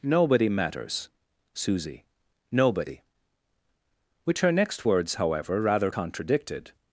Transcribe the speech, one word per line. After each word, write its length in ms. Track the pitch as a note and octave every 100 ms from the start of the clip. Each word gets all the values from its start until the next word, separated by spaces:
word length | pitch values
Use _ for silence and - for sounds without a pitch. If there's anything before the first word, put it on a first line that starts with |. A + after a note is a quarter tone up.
"Nobody 460 | C#3 E3 E3 B2+ A2
matters, 600 | G2 E2+ C#2+ A1+ - - _ _ _ _
Susie. 520 | - - F#2 D2+ B1+ _ _ _ _ _
Nobody." 520 | B2 C3 F2+ D#2 C2+ _ _ _ _ _ _ _ _ _ _ _ _
Which 180 | - E3+
her 100 | F3+
next 340 | E3+ G#3 -
words, 320 | A#2 F#2 E2+
however, 460 | - E2+ D#2 D2+ G2
rather 300 | A2 G#2 G2
contradicted. 880 | G#2 F2 - E2+ C#3+ - C#2+ - _ _